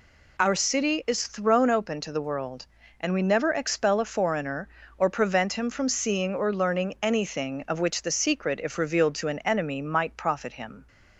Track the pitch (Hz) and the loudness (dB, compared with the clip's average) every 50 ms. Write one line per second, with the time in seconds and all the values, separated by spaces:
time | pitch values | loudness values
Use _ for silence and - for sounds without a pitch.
0 | _ _ _ _ - - _ - 185 196 196 - - - - 277 277 302 311 311 | _ _ _ _ -20 -20 _ 0 2 2 2 2 0 0 0 2 2 2 0 0
1 | - - 247 - - - - 214 208 220 220 240 262 247 233 220 208 - 156 151 | 0 -2 -2 -2 -4 -8 -8 -2 2 4 6 6 6 4 4 2 0 -2 -6 -6
2 | 147 156 151 156 147 147 147 139 135 127 131 127 - _ _ _ - - - _ | -6 -4 -4 -2 -2 -2 -2 -4 -4 -6 -10 -12 -16 _ _ _ -20 -20 -12 _
3 | - 175 185 190 190 190 202 226 277 320 - - - - - - - 202 202 214 | -2 0 0 2 4 4 4 4 4 2 0 0 -2 -4 -4 0 2 2 4 2
4 | 226 - - 220 190 170 160 151 143 139 139 151 196 - - - - - - - | 0 -2 0 0 2 2 2 0 -2 -4 -6 -6 -8 -10 -16 -20 -20 -20 0 0
5 | 190 185 - - 220 196 185 185 185 196 - 226 233 240 - - 269 262 - - | 2 2 4 2 2 4 4 2 2 2 -2 -2 -4 -4 -2 -2 -2 0 0 0
6 | - 226 202 190 185 185 196 - 208 208 202 185 185 180 180 180 185 190 - - | 0 0 0 0 0 -2 0 0 0 0 0 2 0 2 2 0 -2 -2 -4 -2
7 | - 220 226 220 202 - - 151 135 135 135 139 147 - 165 160 175 170 - - | -2 0 2 0 0 -2 -4 -6 -4 -4 -6 -8 -4 -6 -2 0 0 0 0 -2
8 | - 170 - - - 302 302 - - 151 139 143 160 151 - - 165 147 165 170 | -4 -4 -4 -2 0 0 -2 0 0 -2 -2 -2 -4 -6 -2 -2 -2 0 4 4
9 | 160 151 147 - - 151 147 143 - - 220 214 170 147 139 139 143 151 156 160 | 4 4 2 -2 -4 -4 -4 -2 0 0 0 0 0 -2 -4 -6 -6 -2 0 0
10 | 165 - - - - 165 147 143 - 123 - - 117 113 127 139 135 _ _ _ | 0 -2 -6 -4 -2 -2 -2 -2 -6 -12 -10 -10 -14 -14 -14 -18 -20 _ _ _
11 | - _ _ | -20 _ _